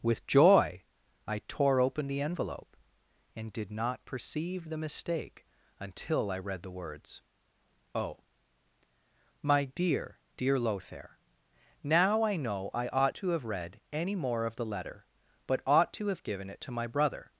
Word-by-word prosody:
With 115 -1 +1
joy 140 - +8 0.5
I 105 0 -2
tore 140 -2 +3
open 135 +3 +1
the 140 0 -2
envelope, 155 +4 -4 0.6
and 110 -1 -8
did 105 -2 -5
not 115 +4 -3
perceive 160 +6 -3
the 160 - -4
mistake 155 +1 -5 0.3
until 100 - -2
I 95 - -3
read 95 -2 -6
the 95 - -9
words," 85 -5 -9 0.7
Oh! - - -3 1.3
my 145 -1 +4
dear, 150 +3 -1 0.2
dear 135 +2 +2
Lothair." 110 -6 -4 0.6
Now 185 +9 +5
I 210 -2 +2
know 105 - -3
I 120 0 -1
ought 135 +1 +2
to 185 - -2
have 165 -6 0
read 95 -4 -6
any 170 +7 -1
more 120 - -1
of 115 - -4
the 120 0 -4
letter, 100 -5 -7 0.4
but 130 - +1
ought 145 +5 +6
to 210 - -2
have 195 - -2
given 95 -1 -5
it 100 - -12
to - - -7
my 120 -1 -3
brother. 145 +5 0
130 Hz, 155 wpm, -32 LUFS, 110-155 Hz, 1.3 s, joy